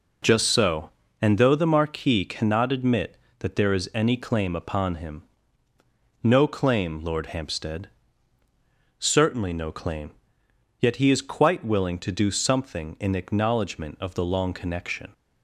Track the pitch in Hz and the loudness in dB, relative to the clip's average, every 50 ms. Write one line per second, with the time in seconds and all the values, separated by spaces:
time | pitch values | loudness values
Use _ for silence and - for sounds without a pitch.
0 | _ _ _ _ - - 113 110 - - - 123 107 90 80 78 78 - _ _ | _ _ _ _ 2 4 4 4 4 0 2 2 2 2 0 -2 -6 -12 _ _
1 | _ _ _ _ 120 107 104 98 123 131 147 147 170 165 160 151 151 151 - - | _ _ _ _ 2 2 4 6 6 4 6 4 2 2 2 2 2 0 -4 -4
2 | - 147 123 101 90 - - - 117 104 107 113 123 127 135 127 127 127 123 104 | 0 2 2 2 0 -4 -4 -2 0 0 2 0 0 -2 -2 0 0 0 2 2
3 | 82 - - _ _ _ _ _ - 95 - - 104 101 98 95 92 - - 113 | -2 -4 -10 _ _ _ _ _ -6 -4 0 2 2 2 2 0 -2 -4 -2 -2
4 | 107 117 123 120 - - 123 110 98 90 85 82 - - - 101 95 92 87 78 | 0 0 0 -2 -2 -2 -2 0 0 -2 -4 -6 -6 -4 -2 -2 -2 -2 -4 -6
5 | 85 80 76 78 - _ _ _ _ _ _ _ _ _ _ _ _ _ _ _ | -8 -10 -12 -14 -16 _ _ _ _ _ _ _ _ _ _ _ _ _ _ _
6 | _ _ _ _ - 113 120 135 147 147 - - - 135 123 107 92 82 80 78 | _ _ _ _ 2 4 6 6 4 2 0 0 2 2 2 2 0 -2 -4 -4
7 | 80 85 80 80 78 - - 82 78 - - - - 80 78 85 98 - _ _ | -4 -2 -2 -2 -4 -4 -8 -8 -8 -8 -10 -8 -8 -8 -8 -10 -12 -14 _ _
8 | _ _ _ _ _ _ _ _ _ _ _ _ _ _ _ _ _ _ _ _ | _ _ _ _ _ _ _ _ _ _ _ _ _ _ _ _ _ _ _ _
9 | - - - 147 151 160 - 123 101 90 85 82 80 78 - - - 90 80 78 | -4 2 4 4 4 4 0 -4 -4 -2 -4 -4 -6 -6 -8 -6 -6 -6 -6 -6
10 | 76 - - _ _ _ _ _ _ _ _ _ _ _ _ _ - 120 117 - | -10 -12 -16 _ _ _ _ _ _ _ _ _ _ _ _ _ 0 0 2 4
11 | 135 135 135 135 - - - - 147 160 185 - - 110 110 98 95 90 87 90 | 4 4 4 2 0 -10 0 4 4 4 4 0 -2 0 0 0 0 0 -2 -4
12 | - 107 92 - 104 101 98 - - - 131 131 131 - - 87 78 78 87 _ | -6 -6 -2 0 0 0 0 -2 0 0 0 0 -2 -6 -10 -8 -8 -8 -10 _
13 | 104 98 95 92 90 - 107 104 107 113 120 117 101 87 - - 80 76 - _ | -2 -2 -2 -2 -2 -2 -2 0 0 0 0 -2 -2 -4 -6 -10 -10 -10 -8 _
14 | 98 90 - - 90 87 92 95 92 92 87 - - 87 85 87 - - - - | -10 -6 -4 -4 -2 0 0 -2 -2 -2 -4 -6 -6 -6 -6 -6 -6 -10 -12 -12
15 | - 98 _ _ _ _ _ _ | -12 -18 _ _ _ _ _ _